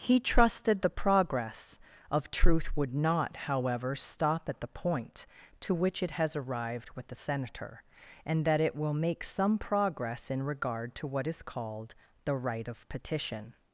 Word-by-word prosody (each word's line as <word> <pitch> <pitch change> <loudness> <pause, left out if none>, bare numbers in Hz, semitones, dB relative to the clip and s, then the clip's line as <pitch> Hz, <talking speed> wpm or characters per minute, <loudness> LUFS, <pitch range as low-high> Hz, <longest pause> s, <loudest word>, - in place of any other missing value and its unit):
He 250 0 +7
trusted 230 -4 +5
the 180 - +4
progress 165 - +2 0.3
of 150 0 0
truth 165 -2 +2
would 140 -4 -1
not, 160 +2 +2
however, 130 -1 -1
stop 155 +3 0
at - - -5
the - - -3
point 170 -10 -3 0.3
to 185 - +1
which 185 +2 +1
it 175 -3 -1
has 160 0 0
arrived 120 -4 -4
with 125 - -12
the 125 - -10
Senator, 135 -4 -5 0.4
and 160 +1 +1
that 155 -1 +5
it 160 - +3
will 150 0 -1
make 165 +2 0
some 200 +3 +3
progress 160 - -1
in 135 0 -1
regard 125 -5 -3
to - - -5
what 140 +1 -2
is 165 - -3
called 110 -2 -8 0.3
the 145 -1 +1
right 125 -4 -3
of 120 -1 -10
petition. 120 -6 -4
145 Hz, 165 wpm, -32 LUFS, 125-165 Hz, 0.4 s, He